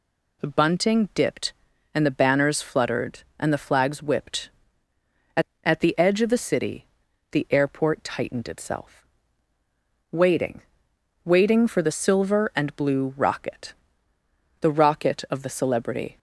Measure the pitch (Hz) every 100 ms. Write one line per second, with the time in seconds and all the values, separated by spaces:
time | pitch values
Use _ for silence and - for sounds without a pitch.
0 | _ _ _ _ 151 147 151 175 220 226
1 | 208 - 139 - - _ _ _ _ 151
2 | 147 135 131 139 143 147 - 139 120 120
3 | 123 - _ - 156 147 - 139 135 147
4 | 147 127 - - - _ _ _ _ _
5 | _ _ _ - - _ - 160 170 -
6 | 180 202 226 240 - 135 107 - _ _
7 | _ _ _ 151 - 139 143 - 160 -
8 | - - 123 120 113 - - - - -
9 | _ _ _ _ _ _ _ _ _ _
10 | _ 165 180 170 - - _ _ _ _
11 | _ _ 175 180 202 226 233 - 156 -
12 | - 190 196 208 214 - 143 - 143 135
13 | 135 139 98 - - - - _ _ _
14 | _ _ _ _ _ _ 165 147 147 151
15 | 139 - - 139 135 - 131 120 120 120
16 | - -